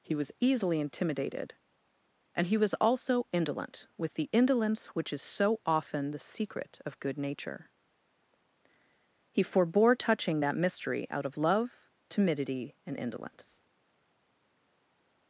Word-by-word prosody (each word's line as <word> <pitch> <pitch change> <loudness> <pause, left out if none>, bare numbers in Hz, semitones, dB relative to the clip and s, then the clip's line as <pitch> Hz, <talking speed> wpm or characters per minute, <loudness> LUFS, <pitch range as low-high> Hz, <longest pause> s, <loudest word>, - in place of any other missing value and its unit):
He 160 - -3
was 145 -2 -3
easily 230 -11 +3
intimidated. 145 0 -3 0.8
And 175 - +1
he 215 +4 +3
was 215 -2 +3
also 245 +2 +2
indolent, 165 -5 -3
with 160 -2 -4
the 155 - -3
indolence 230 -2 +3
which 165 -2 -4
is 145 -1 -5
so 215 +2 +1
often 150 -2 0
the 150 - -8
secret 215 -2 -7
of 150 -2 -9
good 135 +1 -4
nature. 140 0 -6 1.6
He - - +4
forbore 195 +6 +5
touching 190 -10 +1
that 145 0 +1
mystery 180 +2 -1
out 140 - -4
of 140 +1 -6
love, 195 +10 +1 0.2
timidity, 140 - 0
and - - -7
indolence. - - -9
170 Hz, 125 wpm, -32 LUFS, 145-220 Hz, 1.6 s, forbore